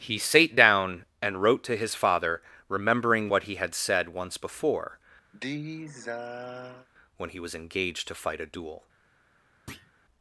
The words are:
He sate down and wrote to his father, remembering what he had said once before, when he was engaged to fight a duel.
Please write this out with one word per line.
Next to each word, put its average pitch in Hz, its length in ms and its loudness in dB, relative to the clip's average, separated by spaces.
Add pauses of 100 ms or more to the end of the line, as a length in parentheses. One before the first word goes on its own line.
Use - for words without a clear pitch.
He 110 160 -2
sate 151 400 0
down 98 500 6 (180)
and 98 180 -2
wrote 113 220 6
to 120 140 -2
his 107 180 -4
father, 85 480 2 (260)
remembering 110 600 2
what 98 160 2
he 98 100 -6
had 90 180 -4
said 90 360 0
once 90 280 -8
before, - 640 -2 (2250)
when - 120 -8
he 95 100 -12
was 85 160 -10
engaged 85 540 -4
to 101 60 -8
fight 78 260 -4
a 80 60 -6
duel. 80 360 -12 (1400)